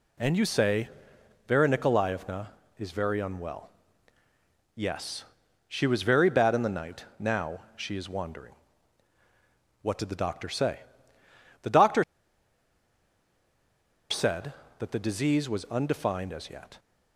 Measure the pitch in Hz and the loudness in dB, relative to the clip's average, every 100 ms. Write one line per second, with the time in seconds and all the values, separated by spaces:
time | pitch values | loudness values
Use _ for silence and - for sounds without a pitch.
0 | _ _ 123 180 220 - 104 104 117 - | _ _ 0 2 2 4 4 2 -2 -14
1 | - - - _ - 127 151 131 139 117 | -20 -20 -20 _ 0 4 4 4 4 4
2 | 95 92 - 92 104 - _ - 98 90 | 2 -2 -6 -8 -10 -18 _ -12 -8 -2
3 | 104 104 98 92 85 - - _ _ _ | -2 0 -4 -6 -8 -10 -14 _ _ _
4 | _ _ _ _ _ _ _ - 101 73 | _ _ _ _ _ _ _ -6 -4 -4
5 | - - - _ _ _ _ - 139 120 | -10 -12 -14 _ _ _ _ -2 0 2
6 | 95 131 180 127 113 117 117 90 80 87 | 4 4 6 6 4 4 0 -2 -8 -12
7 | - - 107 110 80 87 - - - 98 | -20 -6 -2 -2 -4 -8 -14 -14 -8 -8
8 | 92 95 85 78 62 - _ _ _ _ | -6 -6 -6 -10 -16 -20 _ _ _ _
9 | _ _ _ _ _ _ _ _ 107 98 | _ _ _ _ _ _ _ _ -4 -2
10 | 101 98 90 - 90 - 127 - - _ | -4 -2 -4 -4 -10 -2 -2 -2 -16 _
11 | _ _ _ - - _ 117 139 214 - | _ _ _ -20 -20 _ 2 6 6 4
12 | - _ _ _ _ _ _ _ _ _ | -2 _ _ _ _ _ _ _ _ _
13 | _ _ _ _ _ _ _ _ _ _ | _ _ _ _ _ _ _ _ _ _
14 | _ - 113 85 143 - - _ 110 113 | _ -2 0 0 -10 -16 -20 _ -6 -4
15 | 107 101 147 147 135 104 - 120 143 117 | -4 -2 0 0 0 -6 -4 -4 -2 -2
16 | 110 92 92 78 - 67 - - _ _ | -2 -2 -6 -10 -12 -16 -18 -20 _ _
17 | _ | _